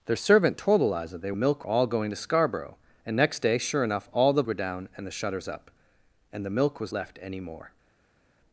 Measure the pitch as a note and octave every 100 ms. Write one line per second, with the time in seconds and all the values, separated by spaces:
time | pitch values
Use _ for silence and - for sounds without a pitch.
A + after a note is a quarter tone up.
0 | - A2+ - G#3 E3 F2 - G#3 A#2+ F2
1 | E2 F2+ G2 G2 C3 C#3 - A2+ B2 A2+
2 | G#2+ G2+ - D#3+ D3+ G2 C#2 - _ _
3 | - A2+ D3+ - A#2 A#2+ - D3 A#2+ G2+
4 | - B2 C3+ C#3 A2+ G2 F#2+ F#2 F#2+ -
5 | G2 - G#2 F#2+ F2 D#2+ - _ _ _
6 | _ _ _ G#2 G2 G#2+ C#3+ C#3 G#2+ G#2
7 | F2 - F#2+ F#2+ F2+ D#2+ - _ _ _
8 | _ _ _ _ _